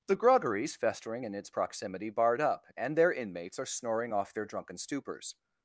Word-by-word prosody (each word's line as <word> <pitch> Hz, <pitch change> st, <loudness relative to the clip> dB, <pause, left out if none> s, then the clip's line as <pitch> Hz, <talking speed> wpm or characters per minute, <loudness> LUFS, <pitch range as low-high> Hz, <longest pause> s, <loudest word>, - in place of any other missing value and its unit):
The 195 Hz, -, +5 dB
groggeries 240 Hz, -6 st, +5 dB
festering 115 Hz, +3 st, -2 dB
in 100 Hz, -, -6 dB
its 100 Hz, -1 st, -9 dB
proximity 100 Hz, +4 st, -4 dB
barred 115 Hz, +4 st, +3 dB
up, -, -, +1 dB
and 155 Hz, -, -3 dB
their 170 Hz, +2 st, +7 dB
inmates 90 Hz, -7 st, -7 dB
are 135 Hz, -, -3 dB
snoring 115 Hz, -2 st, -2 dB
off 100 Hz, -1 st, -1 dB
their 105 Hz, -1 st, -4 dB
drunken 95 Hz, -3 st, -9 dB
stupors. 135 Hz, +8 st, -6 dB
115 Hz, 180 wpm, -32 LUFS, 100-145 Hz, -, their